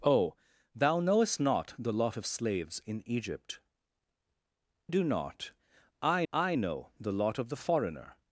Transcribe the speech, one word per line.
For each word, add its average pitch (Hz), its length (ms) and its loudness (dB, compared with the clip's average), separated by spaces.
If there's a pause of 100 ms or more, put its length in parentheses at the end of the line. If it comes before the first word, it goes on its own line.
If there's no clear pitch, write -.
Oh, 113 320 4 (400)
thou 147 240 2
knowest 202 400 2
not 131 380 0
the 117 160 -2
lot 113 240 0
of 110 80 -8
slaves 98 600 -4
in 107 200 -6
Egypt." 104 540 -6 (1300)
"Do 180 180 2
not, 87 480 -2 (500)
I 165 300 2
I 175 240 0
know 87 340 -2 (100)
the 104 140 -4
lot 104 260 0
of 120 100 -4
the 143 80 -6
foreigner. 95 580 -2 (160)